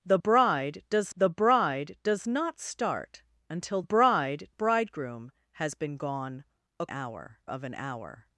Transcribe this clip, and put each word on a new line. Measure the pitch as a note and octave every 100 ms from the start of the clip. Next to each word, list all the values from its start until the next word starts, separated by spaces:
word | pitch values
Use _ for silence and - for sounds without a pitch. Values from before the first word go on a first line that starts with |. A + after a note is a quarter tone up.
The | F3+
bride | F#3+ G#3 A#3+ A#3+ D3 C#3 - _
does | G#3+ G3+
the | - F#3+
bride | E3 A3 B3 E3+ C3+ D3 F#3+
does | G#3 G3+ A#3
not | C4 E4 -
start | - - E3 A2 - - _ _ _
until | E3+ - G3
bride | F3 G#3+ B3+ F#3+ C3+ D3 F#3+
bridegroom | - A3 A3+ A3 - B2+ A#2 A#2+ _ _
has | - D#3 -
been | D3+ C#3+
gone | C#3+ C#3 C3 C3 - _ _ _
a | E2+
hour | C3+ B2+ G#2 C2 -
of | - B2+
an | C3
hour. | - C3+ A#2+ E2+ A2 _